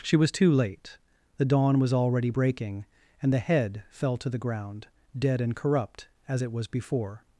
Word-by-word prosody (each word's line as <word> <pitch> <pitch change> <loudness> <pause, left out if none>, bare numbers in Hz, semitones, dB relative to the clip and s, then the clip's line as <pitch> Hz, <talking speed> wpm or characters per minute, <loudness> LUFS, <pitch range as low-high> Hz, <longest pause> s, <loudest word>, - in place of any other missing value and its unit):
She 170 - +3
was 160 -2 +5
too 190 -3 +5
late; 125 -9 -1 0.4
the 140 - +2
dawn 135 0 +4
was 130 -1 +3
already 125 -1 +2
breaking, 115 -5 -2 0.4
and 135 -2 +2
the 130 - +1
head 115 - 0
fell 135 -4 -2
to 135 - -5
the 125 - -3
ground, 105 -3 -7 0.3
dead 130 -1 +1
and 120 -1 -1
corrupt 145 -4 -2 0.2
as 130 -1 -2
it 125 -2 -4
was 115 -2 -5
before. 115 -4 -5
125 Hz, 185 wpm, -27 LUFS, 115-135 Hz, 0.4 s, was